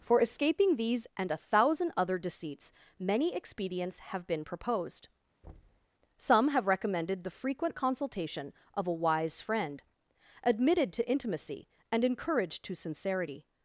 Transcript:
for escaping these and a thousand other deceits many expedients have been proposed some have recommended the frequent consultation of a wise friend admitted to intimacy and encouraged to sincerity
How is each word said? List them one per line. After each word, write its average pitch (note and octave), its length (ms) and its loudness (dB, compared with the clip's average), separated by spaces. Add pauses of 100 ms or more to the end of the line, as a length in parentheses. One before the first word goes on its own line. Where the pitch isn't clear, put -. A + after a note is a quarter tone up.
for A#3 180 6
escaping D#4 580 4
these A3+ 300 0 (100)
and F#3 120 -2
a D#3 80 -2
thousand D4 600 2
other F#3 200 0
deceits E3 540 -4 (280)
many G#3+ 360 0
expedients F3+ 640 -4
have F3+ 260 -8
been D#3 200 -4
proposed F3+ 640 -6 (1080)
some B3 320 6
have C4 160 0
recommended F#3+ 580 0
the F3 60 -6
frequent C#4 460 -4
consultation G#3 760 -4 (220)
of F3+ 140 -2
a E3+ 60 0
wise D#3+ 480 2
friend E3+ 420 -4 (580)
admitted B3 520 2
to - 160 -2
intimacy G#3 580 -2 (240)
and A#3 120 2
encouraged B3+ 600 0
to F#3+ 100 -8
sincerity F3 720 -4 (180)